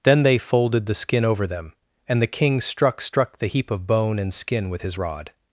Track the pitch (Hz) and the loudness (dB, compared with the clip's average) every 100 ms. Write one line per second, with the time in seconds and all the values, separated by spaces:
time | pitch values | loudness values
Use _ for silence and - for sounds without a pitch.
0 | 135 147 139 127 - 123 120 117 104 104 | 6 6 6 2 2 2 2 0 -2 -4
1 | - 123 113 107 95 87 80 _ _ _ | 0 0 0 0 -4 -6 -12 _ _ _
2 | - 120 117 - 147 131 - - 139 - | -2 0 0 0 0 0 -2 2 0 0
3 | - - 127 _ 104 135 - 101 92 110 | -2 0 -2 _ -4 -2 -2 -6 0 0
4 | 110 107 95 - - 117 95 90 95 87 | 2 -2 -2 -4 -2 -2 -2 -6 -6 -6
5 | 87 76 76 _ _ | -6 -8 -14 _ _